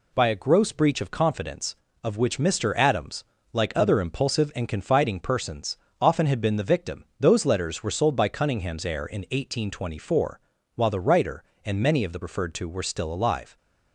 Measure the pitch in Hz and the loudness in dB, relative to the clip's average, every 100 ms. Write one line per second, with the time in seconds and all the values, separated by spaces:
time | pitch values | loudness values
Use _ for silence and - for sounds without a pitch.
0 | _ - 120 104 131 175 226 - 151 143 | _ 2 2 2 4 4 4 2 2 2
1 | 95 - 160 - 78 69 - - _ _ | -6 0 0 0 -8 -8 -10 -10 _ _
2 | 117 104 120 - 156 - 110 95 139 95 | -6 0 0 2 0 0 -2 2 2 2
3 | 69 - _ _ _ 113 110 - 208 131 | -4 -16 _ _ _ -2 0 2 4 4
4 | 85 - 139 - 151 131 117 104 - 131 | 2 0 0 2 0 -2 -4 -4 2 2
5 | 135 92 - 127 - 73 - - _ _ | 2 -2 -4 -4 -4 -10 -10 -12 _ _
6 | 143 170 156 127 110 107 98 175 - 73 | 2 4 2 2 0 0 0 0 0 -10
7 | _ _ 135 226 147 101 82 - 107 - | _ _ 4 4 4 0 0 -4 -6 0
8 | 156 117 104 - 151 117 90 80 87 76 | 0 2 -2 0 -2 -2 -4 -4 -4 -4
9 | 76 101 92 131 131 120 104 - 90 78 | -6 -8 -6 -6 -4 -6 -6 -6 -8 -8
10 | - 160 92 - _ _ _ - 113 98 | -2 0 0 -6 _ _ _ -2 0 0
11 | 95 175 90 71 _ _ 107 101 131 156 | 2 2 2 -8 _ _ -4 0 2 2
12 | 92 85 87 - 87 - 87 92 - - | -2 -6 -8 -4 -4 -4 -8 -6 -6 -6
13 | 80 87 117 69 58 _ _ _ _ | -6 -2 -2 -2 -8 _ _ _ _